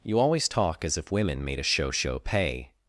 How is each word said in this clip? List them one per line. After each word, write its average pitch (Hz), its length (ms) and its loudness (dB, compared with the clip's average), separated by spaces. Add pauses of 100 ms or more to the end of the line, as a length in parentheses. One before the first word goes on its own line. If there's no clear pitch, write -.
"You 107 140 0
always 147 300 4
talk 87 360 0
as 78 140 -2
if - 140 -6
women 87 340 0
made 69 140 -4
a 67 40 -4
show 67 280 0
show 65 300 -2
pay!" 67 500 -2 (180)